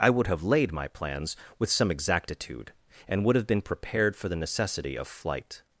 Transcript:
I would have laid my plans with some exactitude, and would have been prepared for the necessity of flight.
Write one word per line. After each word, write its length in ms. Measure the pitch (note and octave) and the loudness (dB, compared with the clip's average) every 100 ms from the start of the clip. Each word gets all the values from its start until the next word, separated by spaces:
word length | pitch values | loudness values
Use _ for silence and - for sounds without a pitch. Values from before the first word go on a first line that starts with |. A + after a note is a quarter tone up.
I 80 | A#2+ | 6
would 160 | B2 | 4
have 160 | G2+ E2+ | 2 0
laid 300 | F2+ D3+ A2+ | 2 2 2
my 160 | D#2+ C#2+ | -4 -8
plans 500 | - D2+ C#2+ D#2+ - - - | -8 -6 -6 -6 -10 -18 -4
with 100 | A2 | -2
some 220 | - A2 | 2 2
exactitude, 800 | D2 C#2+ F2 - D#2 - A#1 G#1+ _ _ - - | 2 2 0 0 -12 -10 -12 -14 _ _ -20 -4
and 160 | G2 | 2
would 120 | G#2 | 4
have 100 | B2 | 4
been 160 | G#2 G#2 | 4 0
prepared 540 | - - - - G#2+ | 0 -6 -2 2 2
for 120 | G2 F#2+ | 0 -4
the 80 | |
necessity 640 | E2+ D#2+ - G#2 - C#2 B1 | -2 -2 -2 -2 -4 -6 -6
of 100 | - | -10
flight. 540 | - - C#2 - - _ _ | -8 -6 -6 -8 -20 _ _